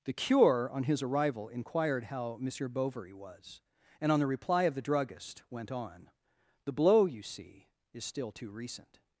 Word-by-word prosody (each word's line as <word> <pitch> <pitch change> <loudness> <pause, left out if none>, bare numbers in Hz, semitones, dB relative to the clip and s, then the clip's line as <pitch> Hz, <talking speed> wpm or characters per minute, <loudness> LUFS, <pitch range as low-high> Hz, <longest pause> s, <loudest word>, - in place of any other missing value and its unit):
The 130 - -4
cure 130 - +5
on 135 -1 -4
his 145 -2 0
arrival 135 -5 -1
inquired 125 +2 -2
how 120 -2 -7
Monsieur 130 +1 -5
Bovary 125 -7 -5
was, 100 0 -17 0.4
and, 155 0 +2
on 150 - +5
the 145 - +2
reply 180 +7 +1
of 170 -4 +3
the 135 - -6
druggist, 140 -1 -3
went 115 -1 -10
on 110 -9 -9 0.6
"The 140 - -4
blow, 190 +10 +7
you 125 - -6
see, - - -13 0.3
is 120 -1 -11
still 125 -4 -6
too 105 +4 -12
recent." 115 +4 -12
130 Hz, 175 wpm, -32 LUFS, 120-145 Hz, 0.6 s, blow